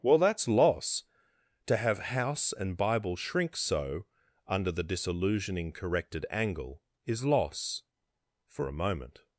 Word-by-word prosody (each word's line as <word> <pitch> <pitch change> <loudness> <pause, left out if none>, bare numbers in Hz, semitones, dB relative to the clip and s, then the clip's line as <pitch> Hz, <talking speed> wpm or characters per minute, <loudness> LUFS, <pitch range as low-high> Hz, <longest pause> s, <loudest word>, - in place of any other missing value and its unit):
Well, - - +8
that's 200 - +4
loss. 110 -2 +5 0.6
To - - +4
have 110 -2 +1
house 130 +8 0
and 95 -3 -5
Bible 100 -2 +1
shrink 170 - -1
so, 70 -2 -1 0.4
under 95 -1 0
the 90 - -2
disillusioning 90 0 -1
corrected - - -3
angle, 105 -4 -3 0.2
is 115 +2 -2
loss 145 -1 +1 0.6
for - - -5
a 70 - -6
moment. 80 -5 -4
100 Hz, 130 wpm, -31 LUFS, 90-120 Hz, 0.6 s, Well